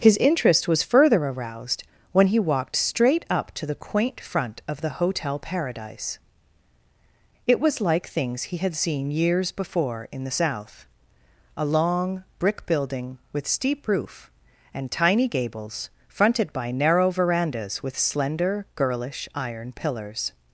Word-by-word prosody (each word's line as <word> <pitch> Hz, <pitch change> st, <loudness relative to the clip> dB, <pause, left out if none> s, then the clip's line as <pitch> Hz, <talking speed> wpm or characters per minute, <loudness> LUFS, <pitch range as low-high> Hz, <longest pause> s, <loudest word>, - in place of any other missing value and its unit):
His 220 Hz, -2 st, +9 dB
interest 275 Hz, -, +5 dB
was 165 Hz, -2 st, +4 dB
further 250 Hz, -, +6 dB
aroused 125 Hz, -2 st, -4 dB, 0.3 s
when 195 Hz, +2 st, +7 dB
he 220 Hz, +4 st, +3 dB
walked 150 Hz, -10 st, 0 dB
straight 265 Hz, +8 st, +4 dB
up -, -, -1 dB
to 155 Hz, -, -6 dB
the 150 Hz, -, -3 dB
quaint 225 Hz, +5 st, -2 dB
front 125 Hz, -10 st, -4 dB
of 150 Hz, 0 st, -6 dB
the 155 Hz, -3 st, -4 dB
Hotel 175 Hz, -6 st, -1 dB
Paradise. 125 Hz, -10 st, -6 dB, 1.3 s
It 245 Hz, -, +5 dB
was 300 Hz, -5 st, +1 dB
like 170 Hz, -2 st, +1 dB
things 125 Hz, -1 st, -3 dB
he 180 Hz, -, -6 dB
had 185 Hz, 0 st, -2 dB
seen 145 Hz, -4 st, -1 dB
years 170 Hz, +3 st, +1 dB
before 140 Hz, -12 st, -3 dB
in 130 Hz, -1 st, -8 dB
the 135 Hz, -, -6 dB
South; 130 Hz, -10 st, -2 dB, 0.7 s
a 150 Hz, -, -2 dB
long, 175 Hz, +5 st, +1 dB
brick 200 Hz, +4 st, 0 dB
building 130 Hz, -5 st, -2 dB, 0.2 s
with 145 Hz, -1 st, -3 dB
steep 275 Hz, -, 0 dB
roof 200 Hz, -3 st, -2 dB, 0.4 s
and 135 Hz, -1 st, -6 dB
tiny 195 Hz, -, +4 dB
gables 110 Hz, -, -5 dB, 0.2 s
fronted 215 Hz, -4 st, +2 dB
by 120 Hz, -2 st, -4 dB
narrow 165 Hz, +8 st, +4 dB
verandas 170 Hz, -, 0 dB
with 135 Hz, -1 st, -5 dB
slender, 175 Hz, +8 st, 0 dB
girlish, 130 Hz, -1 st, -2 dB
iron 120 Hz, -1 st, -6 dB
pillars. 110 Hz, -7 st, -4 dB
155 Hz, 145 wpm, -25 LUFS, 130-185 Hz, 1.3 s, His